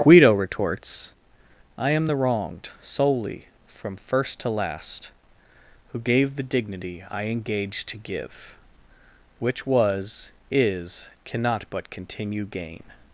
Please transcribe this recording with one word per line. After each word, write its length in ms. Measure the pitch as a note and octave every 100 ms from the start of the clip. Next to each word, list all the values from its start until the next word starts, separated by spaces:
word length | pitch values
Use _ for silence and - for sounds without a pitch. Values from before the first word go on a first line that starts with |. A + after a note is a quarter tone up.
Guido 300 | C#3+ F3 C3
retorts 760 | G2+ F#2+ - F#2+ E2+ - - - _ _ _ _ - _ -
"I 140 | C3+
am 160 | D#3 D#3+
the 100 | C#3+
wronged, 540 | B2+ A#2 F2 E2 - -
solely, 640 | - - C#3+ C3 G#2 - - _ _
from 240 | - G#2 F#2+
first 420 | - C3 C3+ -
to 100 | B2
last, 600 | G#2+ F2+ D#2 - - - _ _ _ _ - - - _
"Who 80 | A#2+
gave 380 | A#2 B2 C#3 C#3
the 40 |
dignity 640 | C3 B2+ G#2 F#2+ F#2 F2 -
I 120 | G2+
engaged 680 | G#2+ A#2 A2+ G#2 G2+ - -
to 80 | G#2+
give, 580 | A2 F2 B1 - - - - - - - - _ _ _
"Which 260 | A#2 B2 -
was, 680 | C3 G#2 G2 G2+ - - _ _
is, 600 | C#3 A#2 F#2 F2 - - - -
cannot 400 | A#2+ A#2+ A2 -
but 200 | F#2+ -
continue 560 | - F#2 - G#2 G#2 G2+
gain. 380 | G2 E2 E2 - - -